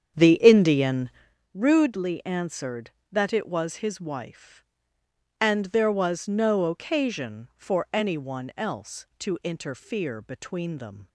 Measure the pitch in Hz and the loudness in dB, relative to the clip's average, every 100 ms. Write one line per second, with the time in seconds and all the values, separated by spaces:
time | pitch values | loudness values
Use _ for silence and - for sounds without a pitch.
0 | _ - 165 165 233 220 165 139 135 131 | _ 4 6 10 10 10 6 4 2 -2
1 | 123 _ _ _ _ 185 262 320 302 202 | -4 _ _ _ _ -2 2 4 2 0
2 | 185 170 - 180 170 - 135 120 113 _ | -6 -6 -4 -4 -6 -8 -8 -10 -14 _
3 | _ 202 202 220 - 175 165 - 214 185 | _ -4 0 -2 -2 -4 -4 -6 -8 -8
4 | 165 135 113 - - - _ _ _ _ | -8 -8 -10 -18 -20 -20 _ _ _ _
5 | _ _ _ _ 220 208 185 226 220 196 | _ _ _ _ 0 0 0 0 2 2
6 | 180 175 - 202 220 208 165 170 - 311 | 0 -2 -4 0 2 2 0 -4 -4 -2
7 | 262 190 120 107 120 _ - 185 - - | -2 -4 -10 -12 -18 _ -4 -2 -2 -4
8 | 208 156 131 131 127 - 208 117 - - | -2 -4 -6 -8 -10 -8 -6 -6 -12 -18
9 | - _ - 170 175 165 156 127 - 220 | -20 _ -6 -6 -6 -8 -10 -12 -8 -6
10 | 156 110 110 131 - 180 170 156 110 101 | -6 -8 -12 -16 -10 -8 -6 -8 -12 -16
11 | 98 | -20